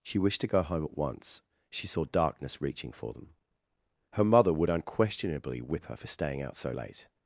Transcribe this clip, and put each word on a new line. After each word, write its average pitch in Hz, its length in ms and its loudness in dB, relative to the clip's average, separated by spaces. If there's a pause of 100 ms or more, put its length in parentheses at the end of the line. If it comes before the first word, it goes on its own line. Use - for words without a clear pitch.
She - 160 -2
wished 98 220 2
to - 60 0
go 95 160 4
home 80 220 -2
at - 140 -6
once. - 440 -4 (280)
She - 180 -6
saw 80 180 -2
darkness 76 560 0
reaching 69 300 -4
for 57 220 -10
them. - 200 -16 (800)
Her 104 100 4
mother 107 280 8
would 82 180 4
unquestionably 82 920 -2
whip 73 240 -4
her 57 100 -10
for - 120 -10
staying 69 340 -4
out 62 140 -6
so - 160 -4
late. 62 380 -8 (180)